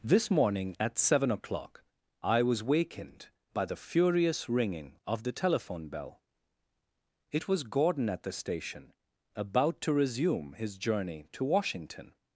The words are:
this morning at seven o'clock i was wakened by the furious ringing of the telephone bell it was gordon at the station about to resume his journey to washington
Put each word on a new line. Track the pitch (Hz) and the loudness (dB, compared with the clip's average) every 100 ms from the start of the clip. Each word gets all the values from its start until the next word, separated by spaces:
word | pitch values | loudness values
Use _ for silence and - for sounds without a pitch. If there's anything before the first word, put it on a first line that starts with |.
this | 113 202 - | 4 4 4
morning | 175 113 98 95 90 | 4 4 2 -2 -2
at | 113 - | -2 0
seven | - 143 135 | 2 4 2
o'clock | 104 - 87 - - _ _ _ _ | 0 -4 -6 -6 -20 _ _ _ _
i | 92 117 | 2 4
was | 123 113 | 4 2
wakened | 113 156 165 - 69 - - _ _ | 2 0 0 -8 -12 -14 -20 _ _
by | 110 | -6
the | 92 | -4
furious | 90 - 165 180 175 170 156 - | -4 -2 2 4 4 2 0 0
ringing | 123 110 82 71 - | 0 2 -2 -8 -12
of | - 110 | -4 -2
the | 120 | -2
telephone | - 185 147 - 87 78 | 0 2 2 -2 -8 -6
bell | 76 67 - _ _ _ _ _ _ _ _ _ _ _ | -8 -8 -12 _ _ _ _ _ _ _ _ _ _ _
it | 156 - | -6 -2
was | 190 | -2
gordon | 120 135 160 147 113 | 0 2 2 2 -2
at | 90 | -2
the | - | -6
station | - - 82 - 67 67 _ _ _ _ | -6 -4 -4 -6 -12 -18 _ _ _ _
about | - 101 113 147 165 | -8 0 2 2 0
to | - | 0
resume | 143 135 117 175 104 71 | 2 2 2 0 0 -4
his | 71 110 95 | -6 -6 -2
journey | 113 107 92 80 - | 0 0 -2 -6 -12
to | - | -4
washington | 135 185 190 - 156 - - _ _ | 0 2 0 -8 -10 -12 -14 _ _